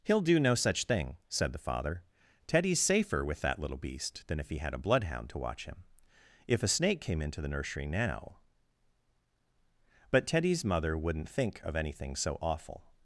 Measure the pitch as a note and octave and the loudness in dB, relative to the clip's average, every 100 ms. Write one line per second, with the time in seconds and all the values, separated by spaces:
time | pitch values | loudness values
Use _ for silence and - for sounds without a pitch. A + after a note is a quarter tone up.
0 | - G#3+ E3 E3 C3 A#2+ A2+ F#2 - A2 | 4 2 6 6 6 4 2 0 0 0
1 | C2+ - _ - C#2+ B1 - B1 D2 F2 | 0 -8 _ -2 0 -2 -4 -2 -2 -4
2 | - _ _ _ - D#3+ F#3 F3 - G3+ | -10 _ _ _ 2 2 4 2 4 2
3 | G#3 D2+ C#2+ D2 D2 - C#2+ C2+ C#2+ C2 | 2 0 0 0 -2 0 -4 -4 -6 -6
4 | - - - D#2 D2 D#2 D2+ C2 D#2 B2+ | -10 -10 -6 -4 -4 -6 -4 -4 2 2
5 | F#2+ A#1+ A1+ - B1 - - - - - | 2 -6 -8 -6 -6 -8 -12 -14 -18 -20
6 | _ _ - _ - A#2+ B2+ - F3+ F3 | _ _ -20 _ -2 0 2 2 2 0
7 | - E2 D2 D2+ D2 C#2+ C#2+ D2+ C#2+ F2 | -2 -2 -2 -4 -4 -2 -4 -6 -4 -2
8 | A#2 A1+ - - _ _ _ _ _ _ | -2 -4 -10 -18 _ _ _ _ _ _
9 | _ _ _ _ _ _ _ _ _ _ | _ _ _ _ _ _ _ _ _ _
10 | - C3 B2+ D#3+ F3 E3+ G#2+ E2+ D#2+ D#2 | 2 2 4 0 2 2 2 2 2 0
11 | E2 D#2 D#2 - A#2 - E2+ D#2+ D2+ - | 0 -2 -4 -2 -2 -2 -4 -2 -4 -6
12 | C#2 C2 D#2 - E2 D#2 - - - _ | -8 -4 -4 -2 -2 -4 -6 -16 -18 _